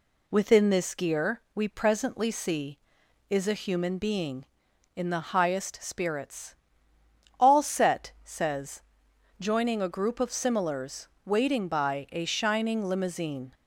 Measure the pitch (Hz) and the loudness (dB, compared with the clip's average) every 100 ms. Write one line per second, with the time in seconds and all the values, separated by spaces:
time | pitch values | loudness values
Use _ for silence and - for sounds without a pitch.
0 | _ _ _ 208 202 220 208 185 170 - | _ _ _ 0 8 8 8 4 0 -4
1 | 175 156 175 226 _ - 214 - 214 214 | 0 0 0 -4 _ -4 -4 2 2 2
2 | 254 - 226 214 - 156 139 147 _ _ | -2 -2 -4 -2 -4 -4 -4 -12 _ _
3 | _ _ _ 196 190 208 - 175 175 185 | _ _ _ -2 -2 -4 -2 -2 -2 -2
4 | 208 202 156 127 - _ _ _ _ - | -2 -2 -4 -6 -12 _ _ _ _ -6
5 | 175 170 - 190 175 190 - - - - | -4 -4 -2 2 2 0 -6 -12 -12 -4
6 | 175 147 - - - _ _ _ _ _ | -4 -4 -8 -14 -18 _ _ _ _ _
7 | _ _ _ - 254 294 285 - 196 131 | _ _ _ 4 6 6 4 2 2 2
8 | - - - - 165 139 139 - _ _ | -6 -20 -20 -4 -2 -2 -8 -16 _ _
9 | _ _ _ _ 185 220 240 226 185 190 | _ _ _ _ -2 0 0 0 -2 -2
10 | 208 233 247 - 254 226 170 139 135 - | -2 -2 -4 -2 0 0 -2 -4 -8 -12
11 | - _ - 208 269 269 185 156 139 139 | -18 _ -2 0 2 0 0 0 0 -2
12 | 135 170 170 - 220 214 226 226 190 185 | -6 -6 -4 -2 0 0 0 -2 -2 -2
13 | 185 170 160 139 127 _ | -2 -4 -6 -6 -10 _